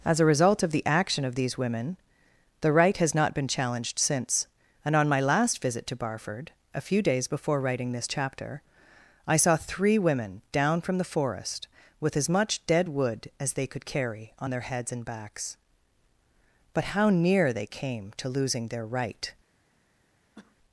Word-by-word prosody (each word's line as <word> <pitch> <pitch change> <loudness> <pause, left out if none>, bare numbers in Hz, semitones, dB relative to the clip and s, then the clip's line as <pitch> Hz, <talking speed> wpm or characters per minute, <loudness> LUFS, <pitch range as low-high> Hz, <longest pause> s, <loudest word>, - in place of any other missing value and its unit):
As 165 0 +2
a 165 - +7
result 175 +7 +6
of 180 - +2
the 150 - -1
action 150 -1 +2
of 125 -1 -5
these 130 -3 -2
women 125 +7 -4 0.6
the 155 - +4
right 170 +5 +6
has 165 -4 +2
not 155 -1 +3
been 145 -3 -2
challenged 120 -3 -2
since, 135 -6 +2 0.4
and 150 +1 0
on 150 -1 +5
my 140 -2 +3
last 230 - +3
visit 125 -3 -3
to 130 - -6
Barford, 115 +3 -8 0.2
a 140 - -5
few 195 +5 +1
days 130 -9 +2
before 145 +1 -2
writing 125 -1 -2
this 120 -1 -3
chapter, 135 0 -5 0.6
I 155 +1 +3
saw 165 +1 +7
three 205 +7 +2
women 120 - 0
down 150 +4 +2
from 185 +1 -2
the 185 - -1
forest 135 -8 -4 0.3
with 155 0 0
as 140 - +2
much 195 +5 +1
dead 170 +1 +3
wood 130 -7 -3
as 140 -2 0
they 135 -2 -3
could 140 - -12
carry 110 -6 -5
on 135 0 -5
their 125 -1 -4
heads 120 +2 -5
and 120 -2 -8
backs. 110 -3 -9 1.1
But 160 - -1
how 210 +2 +3
near 180 -5 +4
they 105 -2 -6
came 110 -4 -8
to 130 - -6
losing 130 -3 -1
their 115 -1 -7
right! 125 -2 -5
140 Hz, 175 wpm, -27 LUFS, 125-165 Hz, 1.1 s, a